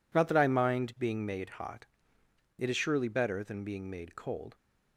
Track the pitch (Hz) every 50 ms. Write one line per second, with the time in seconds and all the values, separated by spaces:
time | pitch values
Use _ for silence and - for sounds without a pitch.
0 | _ _ - 165 165 160 156 156 147 135 131 127 127 123 123 123 123 120 - -
1 | 123 117 110 110 107 101 98 95 95 - - - - - - - - _ _ _
2 | _ _ _ _ _ _ _ _ _ _ _ - 127 123 123 - - 156 151 139
3 | 123 117 107 131 123 110 95 98 104 - 110 101 101 104 101 95 95 95 95 87
4 | 85 85 - - - 127 113 76 - 113 - _ _ _ _ _ _ _ _